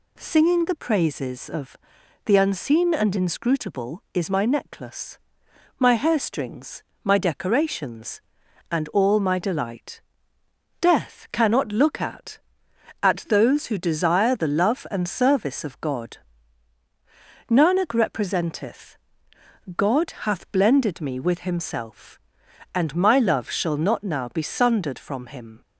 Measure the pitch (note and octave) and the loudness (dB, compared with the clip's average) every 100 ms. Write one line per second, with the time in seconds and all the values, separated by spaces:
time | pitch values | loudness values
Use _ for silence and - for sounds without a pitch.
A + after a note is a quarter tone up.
0 | _ _ - D#4 E4 F4 E4 F4 - G#3 | _ _ 0 4 4 4 0 -4 0 2
1 | D#3+ - C3 B2+ - D#3 C3+ - _ _ | 2 0 -6 -6 -8 -8 -8 -16 _ _
2 | _ _ - G3 G3 F#3+ - D#4 F4 E4+ | _ _ 2 4 4 0 2 2 4 2
3 | A3 F3+ F3+ - A#3+ C4+ F3+ C#3 A#2+ E3+ | 0 2 -2 -2 0 0 -2 -8 -8 -10
4 | _ F3+ E3+ F#3+ A3 C#4 - - B2 - | _ -4 -2 0 0 -2 -4 -14 -12 -12
5 | - - _ _ _ _ _ _ B3 A#3 | -14 -16 _ _ _ _ _ _ 2 4
6 | C#4+ E4 - - B2+ D#3 C3+ - _ _ | 2 0 -2 -6 -8 -10 -14 -18 _ _
7 | F#3+ G3 F#3 C#3+ F#3 F#3+ - - B2+ A2+ | 0 2 0 -2 0 0 0 -6 -10 -10
8 | A2 - _ _ _ _ _ E3 D#3 G3+ | -14 -16 _ _ _ _ _ -4 0 0
9 | G3 G#3 G3 F#3 G3 D#3+ A#2 A#2 - - | 2 2 0 -2 -2 -4 -4 -8 -16 -20
10 | _ _ _ _ _ _ _ _ F4 C#4+ | _ _ _ _ _ _ _ _ 2 2
11 | C3+ - - - A3 A#3 G#3+ G#3 D4+ - | 0 -18 -10 0 2 2 0 0 0 0
12 | C3 - - - _ _ _ _ - - | -6 -8 -18 -20 _ _ _ _ -20 0
13 | G3 - - G#3 A#3 D4 - G3+ F3 D#3 | 0 0 0 2 4 2 -2 -4 -2 0
14 | E3+ F3+ A3+ B3 D3+ D3+ F#3 C4 - F#3+ | 2 2 2 0 0 2 2 0 -4 -4
15 | F3 - B3+ C#4+ C#3 - D3 - D#3 C3 | -4 0 2 2 -2 -6 -10 -6 -4 -4
16 | A2+ - _ _ _ _ _ _ _ _ | -6 -16 _ _ _ _ _ _ _ _
17 | _ _ - - _ A#3 D#4+ F#4 F#4+ A#3 | _ _ -20 -20 _ 4 6 4 0 0
18 | - - F#3+ F#3 E3+ - C3 - - - | -2 -2 -2 0 -2 -6 -12 -12 -20 -20
19 | _ _ _ _ - _ - F3 G3+ C4+ | _ _ _ _ -20 _ -10 -2 2 2
20 | E4+ - - F#3+ - F#3+ G3+ C#4 A#3+ - | 0 -4 -4 -4 -2 2 4 4 2 -2
21 | D3 B2+ D#3 F3 F#3 F3 - C#3 A2+ - | -6 -2 -2 -2 -2 -4 -4 -8 -8 -14
22 | - - _ _ _ _ - F#3 D#3+ E3 | -20 -20 _ _ _ _ -6 -4 -2 2
23 | G3 C4+ G#3 C#3 A2+ - E3 D3 E3+ A3+ | 4 4 4 0 -2 -6 -2 0 0 0
24 | G#3 D3 B2 - - - A#3+ A3+ D3+ B2 | -2 -4 -4 -6 -6 0 2 2 -2 -8
25 | - C3+ B2 C3 A2+ A2 _ | -8 -10 -8 -14 -14 -18 _